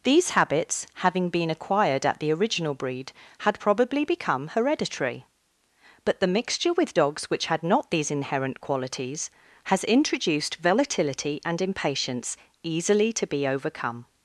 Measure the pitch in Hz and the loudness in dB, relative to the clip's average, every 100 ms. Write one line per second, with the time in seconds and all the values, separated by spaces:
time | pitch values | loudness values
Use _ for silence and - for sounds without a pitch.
0 | - 302 - 196 160 147 - - - - | 6 4 4 2 2 0 -2 -6 -8 0
1 | 185 180 175 170 165 160 - 202 185 135 | 0 2 0 0 0 -4 0 2 2 2
2 | 139 - 151 160 220 - 160 139 135 127 | 0 0 -2 0 0 0 -2 -4 -6 -6
3 | 131 - - - 214 208 214 202 247 277 | -12 -18 -20 -2 -2 0 0 2 2 0
4 | 294 349 - 135 147 226 233 208 202 - | -2 -2 -2 -2 -2 -2 0 -2 -4 -2
5 | 131 123 - _ _ _ _ _ - _ | -4 -4 -16 _ _ _ _ _ -20 _
6 | - - 185 190 - - 339 349 330 180 | -2 2 2 2 -2 -2 0 2 2 4
7 | 143 151 - 160 - 160 165 220 - 165 | 2 0 -6 -4 0 -2 2 0 2 -2
8 | 147 147 135 139 135 127 - 135 127 - | 0 -4 -2 -2 -4 -6 -4 -4 -2 -6
9 | 127 151 - _ _ - - 190 - 240 | -8 -8 -10 _ _ -16 -2 0 4 4
10 | 302 285 - 151 - - 170 214 285 - | 4 0 0 0 -2 0 2 2 2 0
11 | 151 135 147 151 - 170 190 190 156 135 | -2 -2 -6 -4 -4 -2 -2 -2 -2 -2
12 | - 123 - - _ _ 165 160 170 208 | -4 -6 -6 -12 _ _ -4 -2 2 2
13 | 220 - 202 143 139 135 147 - 127 117 | 2 0 -2 0 0 -2 -4 -6 -6 -6
14 | 123 _ | -16 _